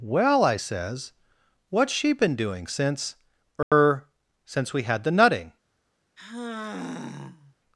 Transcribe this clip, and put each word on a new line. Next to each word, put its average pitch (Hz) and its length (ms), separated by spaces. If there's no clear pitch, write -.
"Well," 226 400
I 120 140
says, 101 560
"what's 254 220
she 294 220
been 165 240
doing 95 300
since, - 500
er, 147 480
since - 280
we 139 100
had 110 200
the 156 80
nutting?" 170 400